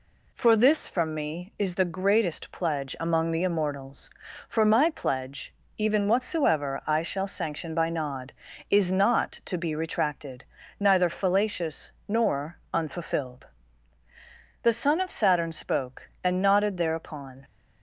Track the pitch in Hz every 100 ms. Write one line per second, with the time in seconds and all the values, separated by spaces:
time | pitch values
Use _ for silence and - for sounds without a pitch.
0 | _ _ _ - 240 220 254 311 - 190
1 | 160 156 151 165 180 - 196 175 180 170
2 | 190 220 196 - - - 170 143 139 -
3 | 170 165 165 165 180 165 151 143 135 139
4 | - - - - - - 214 220 320 -
5 | 160 131 131 139 - _ _ - 214 208
6 | 202 247 - 330 262 156 139 135 - 156
7 | 165 196 196 - 160 147 165 160 165 165
8 | 151 135 127 _ - - - 202 180 185
9 | 208 196 131 - - 175 165 151 160 -
10 | 151 147 139 127 - - - _ 202 190
11 | 175 - 185 185 214 - 165 - - _
12 | - 220 220 139 151 - _ 170 160 -
13 | - 160 127 123 - _ _ _ _ _
14 | _ - - - _ _ 233 226 277 320
15 | 370 - 202 175 165 160 - 156 127 -
16 | - _ 180 180 196 202 208 180 165 160
17 | - 147 139 131 139 _ _ _